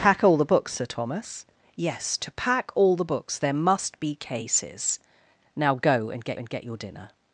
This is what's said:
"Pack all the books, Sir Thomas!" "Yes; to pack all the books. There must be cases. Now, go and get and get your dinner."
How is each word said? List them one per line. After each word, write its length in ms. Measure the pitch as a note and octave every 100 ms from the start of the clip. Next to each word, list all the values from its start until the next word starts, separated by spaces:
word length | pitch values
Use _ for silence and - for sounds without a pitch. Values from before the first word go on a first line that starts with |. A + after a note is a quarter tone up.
"Pack 220 | G3+ F#3+
all 120 | G3+
the 100 | D#3+
books, 280 | D3 F#3 -
Sir 140 | - B2
Thomas!" 580 | - A#2 F3 - - - _ _
"Yes; 420 | - E3+ A#2+ - -
to 140 | -
pack 400 | - B3+ B3+ -
all 220 | - G3
the 100 | F3
books. 320 | E3+ C3+ - -
There 160 | C#3+
must 460 | C#3+ F3 G3 - -
be 160 | D3+
cases. 840 | D3 - A#2 - - - - - - _ _ _ _ _
Now, 200 | - D3
go 340 | C3 D#3 B2+ A2
and 160 | A#2+
get 140 | A#2
and 160 | B2 A#2
get 140 | B2+
your 140 | A#2+ A2+
dinner." 340 | G2+ F2+ G2 _ _